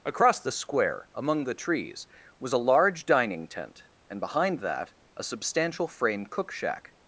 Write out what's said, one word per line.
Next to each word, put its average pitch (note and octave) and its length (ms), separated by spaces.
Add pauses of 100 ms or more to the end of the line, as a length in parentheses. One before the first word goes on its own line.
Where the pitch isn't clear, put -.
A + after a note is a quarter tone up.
Across A3+ 360
the C3 120
square, - 600
among D3 300
the B2 100
trees, - 540 (320)
was B2+ 140
a A#2+ 120
large D#3+ 400
dining G#2+ 420
tent, - 360 (260)
and G2+ 100
behind C#3+ 440
that E2+ 320 (240)
a - 80
substantial D#3+ 640
frame G#2 360
cook - 280
shack. - 400 (140)